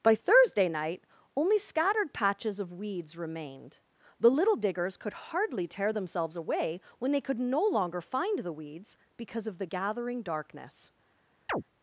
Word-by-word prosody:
By 225 Hz, 0 st, +8 dB
Thursday 420 Hz, -, +7 dB
night, 160 Hz, +1 st, -3 dB, 0.3 s
only 385 Hz, +9 st, +4 dB
scattered 395 Hz, -1 st, +1 dB
patches 205 Hz, -1 st, 0 dB
of 180 Hz, -3 st, -5 dB
weeds 175 Hz, -4 st, -7 dB
remained. 160 Hz, -5 st, -9 dB, 0.4 s
The 235 Hz, -, +8 dB
little 370 Hz, -, +4 dB
diggers 185 Hz, -, -1 dB
could 210 Hz, -, -9 dB
hardly 340 Hz, -, -1 dB
tear 200 Hz, +5 st, -1 dB
themselves 175 Hz, -6 st, -3 dB
away 165 Hz, +1 st, -2 dB, 0.2 s
when 255 Hz, +3 st, 0 dB
they 285 Hz, 0 st, +3 dB
could 270 Hz, -3 st, -3 dB
no 260 Hz, +8 st, +1 dB
longer 180 Hz, -, +1 dB
find 270 Hz, -, -1 dB
the 175 Hz, -, -5 dB
weeds 155 Hz, +6 st, -11 dB, 0.2 s
because 230 Hz, -1 st, -6 dB
of 190 Hz, -5 st, -8 dB
the 195 Hz, -, -4 dB
gathering 215 Hz, +7 st, -3 dB
darkness. 160 Hz, -7 st, -7 dB
205 Hz, 150 wpm, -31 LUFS, 175-265 Hz, 0.4 s, By